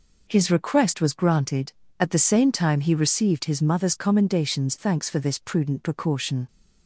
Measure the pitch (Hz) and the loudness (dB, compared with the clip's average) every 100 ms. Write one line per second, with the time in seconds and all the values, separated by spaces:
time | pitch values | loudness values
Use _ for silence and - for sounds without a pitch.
0 | _ _ _ 214 175 170 - 285 226 - | _ _ _ 0 2 0 2 2 2 0
1 | 156 - 175 160 135 135 135 _ - _ | -2 0 2 2 0 -2 -4 _ -20 _
2 | 180 170 - 214 269 - 165 147 151 156 | 0 2 2 4 2 2 0 2 0 0
3 | 151 - 214 156 - 143 151 170 185 - | 0 0 0 0 -2 0 0 0 -2 -2
4 | 202 208 202 180 147 - 135 - 208 165 | 0 2 2 0 -2 -2 -4 -2 -2 -2
5 | - 156 143 139 - 175 143 139 - 151 | -2 -4 -4 -6 -4 -2 -2 -2 -4 -4
6 | 165 139 - 127 127 _ _ _ | -2 -2 -2 -4 -6 _ _ _